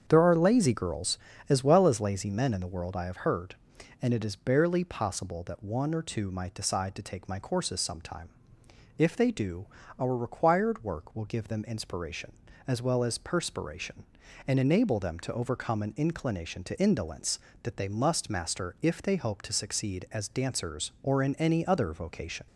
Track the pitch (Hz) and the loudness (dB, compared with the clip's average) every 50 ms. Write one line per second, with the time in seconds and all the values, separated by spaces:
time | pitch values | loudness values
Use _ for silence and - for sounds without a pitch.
0 | _ - 156 160 170 175 170 165 165 196 240 254 190 131 110 - - 87 76 73 | _ 8 8 8 8 8 6 6 6 6 6 6 6 4 2 2 -2 -4 -4 -4
1 | - - - - - - - - - - 147 131 127 139 160 190 190 165 120 107 | -4 -4 -4 -6 -8 -20 -20 -20 2 2 2 4 8 8 8 10 8 6 6 4
2 | 107 101 101 92 - 104 98 107 131 135 107 92 90 90 98 90 87 90 - 92 | 0 0 0 -2 -2 -2 0 0 0 0 0 -2 -4 -4 -4 -4 -4 -4 -4 -4
3 | 87 90 90 - - 165 127 87 90 104 - - - _ _ - - - - _ | -4 -6 -8 -2 -2 0 0 0 -4 -10 -16 -20 -20 _ _ -20 -20 -20 -10 _
4 | - 123 120 113 104 110 101 - _ 131 127 147 165 175 180 180 180 - - - | 0 0 0 2 0 -4 -6 -4 _ 2 4 4 4 4 2 0 -2 -2 -4 -4
5 | 110 95 - - - 95 92 85 87 - - - 107 101 113 127 139 151 165 165 | -4 -2 -2 -6 -8 -8 -8 -8 -8 -8 -10 -10 -8 -6 -4 -2 -2 -2 -2 -4
6 | 160 - - 113 104 95 92 92 90 90 - - 104 - - 98 92 95 - - | -6 -4 -4 -4 -4 -4 -4 -6 -6 -6 -8 -4 -4 -2 0 0 -2 -2 -6 -8
7 | 101 - - 90 - - 92 92 - - 180 180 165 - 90 87 - - 90 82 | -10 -10 -10 -10 -8 -8 -8 -8 -4 -2 -2 -2 -2 -2 -4 -4 -4 -6 -6 -10
8 | - - - 80 87 90 - - - - - - - - - - - - - - | -12 -12 -12 -12 -14 -16 -20 -20 -20 -20 -20 -20 -20 -20 -20 -20 -20 -20 2 2
9 | 151 165 - - 233 247 226 - 107 92 85 90 95 - - - - - - - | 2 2 4 2 0 2 2 0 -2 -2 -2 -8 -10 -14 -18 -20 -20 -18 -6 -4
10 | 135 127 127 120 120 113 - - - 165 170 185 214 226 226 - 110 101 82 76 | -2 0 0 -2 -2 -6 -2 2 4 4 6 6 2 0 -2 -2 -4 -4 -4 -4
11 | - - - 113 107 98 - 113 104 - 113 110 107 - 113 107 - - - 87 | -8 -10 -8 -8 -6 -4 -4 -4 -4 -4 -6 -6 -4 -4 -6 -8 -6 -6 -6 -6
12 | 87 76 - - - - - - - - - - - - 131 113 123 127 127 123 | -6 -6 -8 -10 -12 -14 -18 -20 -20 -20 -20 -12 -4 -2 -2 0 0 0 2 2
13 | 123 117 113 - - - - 175 - - - 92 90 76 76 87 - - - - | 2 0 -2 -6 -6 -2 -2 -2 -2 -2 -6 -6 -8 -8 -8 -10 -10 -12 -12 -16
14 | - _ _ - - - - - - - 131 135 127 135 160 208 254 202 117 104 | -20 _ _ -20 -20 -20 -20 -10 -2 2 2 4 6 6 6 4 4 4 2 0
15 | 95 87 80 87 - - - 117 120 - 127 - - - 113 104 104 104 - - | 0 -2 -4 -4 -8 -6 -4 -4 -2 -2 -2 -4 -2 -2 -2 0 -2 -4 -2 -2
16 | 147 165 160 - - 131 104 87 82 - - 95 90 - 107 - 185 214 190 117 | -2 -2 -2 -2 -4 -4 -4 -4 -6 -8 -10 -10 -8 -8 -2 2 4 4 4 2
17 | 87 80 78 - - - - - - - - - - 120 - - 101 98 101 110 | 0 -6 -8 -8 -6 -6 -6 -6 -8 -20 -20 -8 -8 -8 -4 -4 -6 -4 0 2
18 | 135 160 165 - - - 107 90 82 - - - 95 87 - - - 165 170 - | 2 2 2 0 -4 -2 -4 -4 -2 -4 -6 -6 -6 -8 -6 0 0 0 0 0
19 | - 202 196 170 - 113 101 - - - 104 - - - - - - 104 92 92 | -2 -2 -2 0 0 -4 -4 -4 -8 -4 -4 -4 -4 -4 -6 -4 -4 -4 -6 -6
20 | - - - 110 101 - - 131 131 131 117 - - 85 78 76 - - - - | -8 -6 -6 -6 -6 -4 -4 -2 -2 -2 -2 -4 -4 -4 -6 -6 -8 -8 -10 -6
21 | - 139 135 135 135 139 135 - 160 160 165 165 165 165 190 156 113 80 80 - | -2 0 2 2 2 0 0 2 2 2 2 2 2 2 0 0 0 -2 -4 -8
22 | 87 80 - - 80 - - - - - _ | -10 -10 -8 -10 -10 -8 -8 -12 -12 -14 _